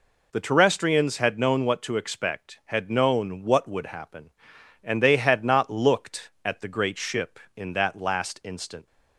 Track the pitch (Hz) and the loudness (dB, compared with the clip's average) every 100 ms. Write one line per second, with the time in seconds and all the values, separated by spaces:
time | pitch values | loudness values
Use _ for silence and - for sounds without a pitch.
0 | _ _ _ 113 - 139 190 - 165 156 | _ _ _ -8 2 6 6 4 2 2
1 | 147 - 120 107 127 135 123 120 - 110 | 0 0 0 2 0 0 0 -2 -2 -4
2 | - - 95 73 - - - 110 92 117 | -4 -6 -6 -6 -14 -20 -6 -6 -2 2
3 | 131 123 101 92 101 131 - 95 90 85 | 2 2 -2 -6 0 0 0 -8 -8 -14
4 | 80 82 78 _ - - - _ - 113 | -14 -18 -20 _ -20 -20 -20 _ -6 2
5 | 131 143 127 123 120 131 - 110 131 123 | 4 4 4 2 4 2 2 2 2 2
6 | - - - _ 101 92 101 104 98 98 | -4 -16 -16 _ -8 -6 -8 -2 -2 -2
7 | - 117 87 - - - 92 92 98 98 | -6 -4 -6 -12 -20 -12 -6 -2 -2 -2
8 | 92 92 87 - 98 92 - 85 - _ | -4 -2 -4 -10 -12 -12 -12 -14 -18 _
9 | _ | _